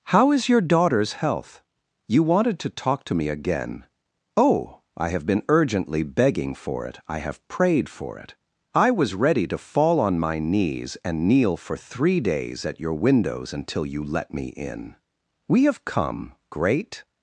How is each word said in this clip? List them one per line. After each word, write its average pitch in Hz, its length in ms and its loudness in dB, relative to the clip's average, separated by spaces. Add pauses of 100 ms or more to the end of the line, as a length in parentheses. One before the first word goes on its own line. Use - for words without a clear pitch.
"How 247 260 6
is 269 180 0
your 240 120 6
daughter's 165 520 2
health? - 480 -4 (460)
You 143 160 4
wanted 185 360 2
to 127 120 -6
talk - 320 -2
to - 120 -4
me 78 140 0
again?" 73 540 -4 (520)
"Oh, 202 440 0 (180)
I 85 120 -4
have 85 180 -4
been 104 200 2
urgently 104 540 0
begging 78 540 0
for 62 320 -8
it, 62 100 -12 (100)
I 78 120 -6
have 73 280 -10
prayed 165 400 0
for 62 300 -12
it! - 160 -18 (420)
I 220 180 4
was 120 260 0
ready 120 300 2
to 80 100 -4
fall 156 400 0
on 98 220 2
my 80 180 -2
knees 78 640 -2
and 82 240 -2
kneel 110 300 4
for - 200 -8
three 175 440 -2
days 67 440 -4
at 78 140 -6
your 80 160 -4
windows 78 580 2
until 78 320 -6
you 73 200 -6
let 76 280 -4
me 67 180 -6
in. 57 440 -10 (540)
We 233 160 4
have 285 200 0
come, 67 500 -4 (140)
great 95 540 -2 (200)